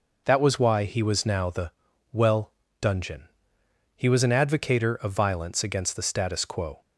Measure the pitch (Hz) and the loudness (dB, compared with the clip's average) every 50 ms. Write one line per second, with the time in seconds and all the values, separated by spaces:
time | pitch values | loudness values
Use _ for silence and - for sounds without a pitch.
0 | _ _ _ _ _ - 131 139 143 143 127 - 123 117 110 104 104 98 - 117 | _ _ _ _ _ 2 4 6 4 2 4 4 4 4 4 2 0 -2 -2 -2
1 | 107 107 107 - - 110 101 95 92 90 - - 87 82 _ _ _ _ _ _ | 0 0 0 0 0 0 0 0 -2 -2 -4 -4 -8 -8 _ _ _ _ _ _
2 | _ _ - 110 117 110 110 107 107 _ _ _ _ _ _ _ - 110 98 92 | _ _ 0 2 2 4 4 2 -2 _ _ _ _ _ _ _ -2 0 0 0
3 | 87 - 82 67 - _ _ _ _ _ _ _ _ _ _ _ _ _ _ _ | -4 -8 -12 -14 -16 _ _ _ _ _ _ _ _ _ _ _ _ _ _ _
4 | - 123 127 127 123 120 120 127 147 143 156 147 - - 127 117 113 113 117 - | 2 2 4 4 4 2 2 2 2 0 0 -4 0 0 0 0 2 -2 -2 -2
5 | - 104 95 - 104 101 95 85 82 87 - - - 104 92 98 90 - - - | -6 -4 0 0 0 0 0 -4 -6 -6 -6 -6 -6 -4 -4 -4 -4 -4 -6 -6
6 | 90 - - 104 95 90 90 - - - - - 87 76 69 - _ _ _ | -8 -4 -2 -2 -2 -2 -4 -6 -6 -6 -6 -6 -6 -6 -8 -14 _ _ _